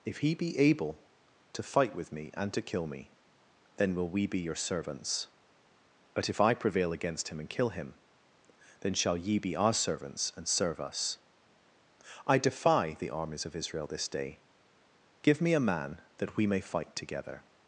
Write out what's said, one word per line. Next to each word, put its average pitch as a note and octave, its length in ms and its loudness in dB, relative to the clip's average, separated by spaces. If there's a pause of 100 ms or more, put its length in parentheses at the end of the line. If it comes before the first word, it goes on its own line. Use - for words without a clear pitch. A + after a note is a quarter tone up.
If G2+ 140 -6
he D3+ 160 2
be E2+ 240 -4
able C#3+ 520 2 (440)
to - 80 -6
fight C3+ 340 2
with E2+ 160 -6
me D#2 240 -8
and G2+ 180 -2
to A#2 80 0
kill F2 260 -4
me, C#2 300 -12 (600)
then F#2+ 160 4
will F2+ 160 0
we G2+ 160 2
be G2 140 -2
your E2 160 -4
servants; - 720 -4 (880)
but G2+ 120 0
if G#2 140 2
I A2+ 140 8
prevail F2+ 360 2
against E2 360 -4
him D#2+ 120 -8
and D#2 80 -8
kill B2 220 0
him, D2 240 -8 (840)
then G2 140 -2
shall F2+ 240 2
ye G2+ 220 0
be F2+ 180 -2
our G#2+ 160 4
servants - 640 -4
and E2+ 100 -8
serve E2+ 320 0
us. - 380 -4 (1080)
I C3+ 140 6
defy B2+ 560 2
the D2+ 160 -6
armies D#2 340 -6
of E2+ 120 -8
Israel D#2 320 -6
this D#2 180 -6
day. C#2 360 -8 (760)
Give D3 200 6
me E3+ 120 4
a C#3 140 4
man D#2+ 340 -2 (180)
that - 180 -4
we G#2+ 100 4
may G2 140 2
fight - 340 -4
together." - 480 -8 (240)